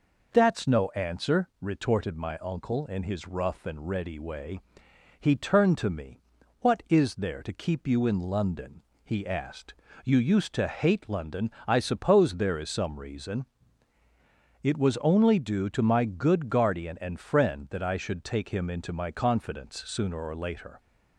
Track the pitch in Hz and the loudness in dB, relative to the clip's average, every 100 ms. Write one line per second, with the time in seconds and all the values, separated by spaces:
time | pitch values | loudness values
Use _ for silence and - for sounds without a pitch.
0 | _ _ _ 233 226 - - 117 95 101 | _ _ _ 4 4 2 2 4 2 -2
1 | 87 87 - 170 180 _ 98 95 - 110 | -4 -4 0 0 0 _ -8 -4 0 0
2 | 101 80 82 80 90 90 - 127 151 95 | 0 -6 -6 -6 -6 -8 -4 -6 -4 -6
3 | 90 92 92 92 90 - 95 76 80 95 | -4 -6 -6 -4 -4 -4 -10 -8 -4 -4
4 | 85 78 80 76 71 92 _ - _ _ | -4 -8 -10 -8 -8 -10 _ -20 _ _
5 | _ _ 147 139 - 202 196 165 107 78 | _ _ 0 0 4 4 4 2 0 -4
6 | 67 - _ _ _ _ 240 226 - 165 | -10 -20 _ _ _ _ 0 0 4 4
7 | 135 - 92 69 - 95 - 165 135 120 | 4 -2 -6 -6 -10 -6 -4 -2 2 2
8 | 120 98 90 98 95 80 - 69 _ _ | 2 0 0 0 0 -2 -8 -16 _ _
9 | _ 107 98 90 67 - - - _ - | _ -4 -2 -6 -6 -16 -20 -20 _ -10
10 | - 131 123 208 - - 90 - 151 208 | 2 2 4 2 2 -2 -2 2 2 2
11 | - 101 80 92 113 - - 123 - 110 | -2 -6 -4 -4 -4 -6 0 0 2 -2
12 | - 202 160 90 101 82 76 - 87 73 | 6 6 6 2 0 0 -4 -4 -4 -6
13 | 69 69 95 110 131 _ _ _ _ _ | -12 -12 -6 -6 -8 _ _ _ _ _
14 | _ _ _ _ _ _ 135 156 135 117 | _ _ _ _ _ _ -2 2 2 2
15 | 156 196 226 208 107 101 101 - 113 117 | 2 6 6 4 2 -2 0 0 2 4
16 | 117 90 139 180 127 123 110 87 82 85 | 2 0 2 2 2 2 2 0 -6 -8
17 | 90 87 - 147 117 71 71 95 92 92 | -8 -8 0 2 2 0 -10 -6 -4 -4
18 | - 87 - 113 - 101 90 85 - 85 | -4 -8 -4 -4 -2 -4 -4 -4 -6 -6
19 | 87 - 123 117 - 73 69 - - - | -6 -2 0 0 -4 -12 -12 -16 -10 -6
20 | 98 82 80 80 87 85 - - _ _ | -4 -4 -8 -6 -6 -8 -14 -20 _ _
21 | _ | _